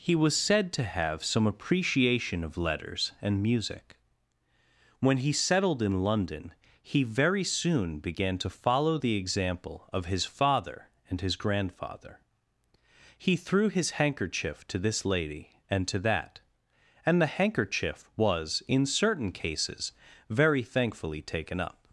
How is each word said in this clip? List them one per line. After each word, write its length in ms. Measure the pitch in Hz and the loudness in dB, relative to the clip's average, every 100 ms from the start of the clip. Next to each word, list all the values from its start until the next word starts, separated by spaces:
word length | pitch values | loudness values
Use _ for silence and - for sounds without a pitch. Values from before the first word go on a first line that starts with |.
He 120 | - | 2
was 200 | 170 156 | 4 4
said 380 | - - 208 185 | 2 2 2 2
to 100 | - | -2
have 400 | 104 92 80 80 | -4 -2 -2 -2
some 220 | - 117 | -2 2
appreciation 960 | 107 101 - 180 175 139 123 120 - 87 | 2 0 0 0 2 2 4 2 -2 -4
of 140 | 80 85 | -4 -2
letters 540 | 82 76 - - - - | -2 -2 -6 -6 -6 -4
and 220 | 101 101 | -2 0
music. 560 | 107 120 - - _ - _ _ _ _ _ _ _ _ _ _ | 2 0 -2 -10 _ -20 _ _ _ _ _ _ _ _ _ _
When 180 | 131 135 | 2 4
he 140 | 139 | 0
settled 520 | 143 - 185 190 135 | 0 2 2 2 0
in 180 | 104 95 | 2 2
London 540 | 98 110 90 76 90 _ _ _ | 2 2 0 -6 -12 _ _ _
he 220 | - 147 | -2 0
very 400 | 120 110 156 196 | 2 2 2 2
soon 560 | 170 - 170 156 85 76 | -2 -2 0 0 0 -4
began 400 | 90 82 95 92 | -6 -2 -2 0
to 100 | 95 | -4
follow 480 | - - 127 156 | -2 0 2 2
the 220 | 160 127 104 | 0 0 0
example 720 | 92 101 92 87 - 82 - | -2 -2 0 -2 -8 -14 -6
of 140 | 95 | -6
his 180 | 87 95 | -2 -4
father 640 | - - 143 131 85 - - _ _ | -4 0 2 2 -2 -14 -18 _ _
and 100 | 90 | -4
his 160 | 95 | -4
grandfather; 840 | - 110 101 95 - - - - - _ _ _ _ _ _ _ _ - _ | -2 -2 -2 -2 -6 -12 -12 -18 -20 _ _ _ _ _ _ _ _ -20 _
he 180 | - | 0
threw 320 | 175 - 190 214 | 0 2 2 2
his 320 | 180 151 - | 2 -2 2
handkerchief 640 | 147 135 92 - 82 76 - | 0 2 -4 -2 -6 -8 -6
to 100 | 95 | -2
this 240 | 104 107 | 0 0
lady 540 | 98 92 78 73 - _ _ | 0 0 -2 -8 -14 _ _
and 160 | 98 90 | -2 0
to 100 | 101 | -2
that, 400 | 107 95 - - _ _ _ _ _ _ | 0 0 -4 -18 _ _ _ _ _ _
and 160 | - 175 | 0 2
the 140 | 151 | 2
handkerchief 720 | - 202 214 104 - 82 - - | 2 0 0 -2 -2 -4 -6 -10
was 480 | - 110 85 78 - - | 0 2 2 -2 -6 0
in 160 | 131 | 2
certain 480 | 135 - 208 190 104 | 2 2 0 0 -4
cases 580 | - 85 78 - - - _ - - _ | -4 -6 -4 -6 -6 -10 _ -20 -20 _
very 340 | 110 156 139 | 2 4 2
thankfully 580 | 113 131 120 - 80 78 | 0 0 0 -2 -6 -6
taken 380 | - 85 78 90 | -6 -6 -4 -4
up. 280 | 85 - _ | -6 -8 _